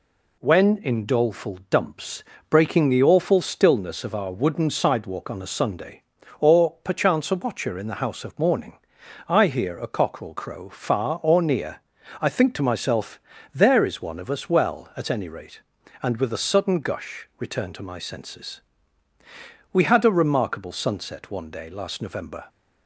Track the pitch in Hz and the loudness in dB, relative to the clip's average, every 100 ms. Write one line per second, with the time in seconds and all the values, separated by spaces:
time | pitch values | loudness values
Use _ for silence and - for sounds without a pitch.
0 | _ _ _ _ 123 170 202 208 147 117 | _ _ _ _ 4 6 6 2 0 -2
1 | 104 123 117 101 110 92 95 131 85 - | 0 2 2 -2 -10 -10 0 0 0 -12
2 | - - - - _ 156 160 175 147 127 | -14 -14 -16 -20 _ 4 4 4 4 6
3 | 139 180 - 190 - - 180 120 90 - | 6 4 4 0 0 4 4 4 -2 -8
4 | 107 104 95 92 147 151 156 - 139 123 | -6 -6 -6 -2 -2 0 -2 0 0 0
5 | 104 92 - 104 92 - 120 87 - - | -2 -8 -6 -10 -8 -4 -4 -4 -12 -16
6 | _ _ - - 151 170 165 _ - 180 | _ _ -20 2 6 6 4 _ -8 0
7 | 196 156 - 185 240 - 117 90 107 101 | 2 0 -2 -4 -4 -6 -8 -6 -8 -4
8 | 123 - 104 - 165 131 - - _ _ | -6 -6 -12 -2 0 0 -4 -20 _ _
9 | - - - 180 196 123 90 92 120 - | -20 -20 0 2 4 2 -4 -6 -8 -2
10 | 131 - 87 78 - 80 95 - - 113 | -2 -2 -12 -10 -10 -12 -14 -16 -2 0
11 | 113 165 160 175 165 120 76 87 _ _ | 0 -2 4 4 4 0 -2 -12 _ _
12 | - - 151 - 254 - 135 117 - 117 | -20 -4 -2 2 2 4 0 0 0 0
13 | - - _ - - 135 214 254 117 - | -2 -16 _ -20 -16 4 6 6 2 -2
14 | 87 82 92 139 - 170 107 73 - - | -8 -8 -6 -8 0 2 2 -4 -14 -12
15 | - 117 87 80 - - _ _ _ - | -6 -4 -6 -12 -16 -20 _ _ _ -6
16 | 127 113 123 110 - 196 190 180 - - | -4 -2 -2 -2 2 2 2 -2 -2 -6
17 | - - - _ 117 - 98 - 98 90 | -10 -18 -20 _ -8 -6 -6 -10 -12 -12
18 | - 73 - - - - _ _ _ _ | -12 -12 -14 -16 -16 -18 _ _ _ _
19 | _ _ - - - - _ 190 165 233 | _ _ -20 -20 -20 -20 _ 0 4 4
20 | 233 175 156 139 113 - 95 - 131 101 | 4 4 2 2 0 -4 -10 -6 -4 -4
21 | - - - 95 80 80 82 95 95 - | -8 -14 -10 -10 -8 -12 -12 -10 -10 -8
22 | 101 104 80 80 - _ _ _ | -8 -8 -10 -14 -16 _ _ _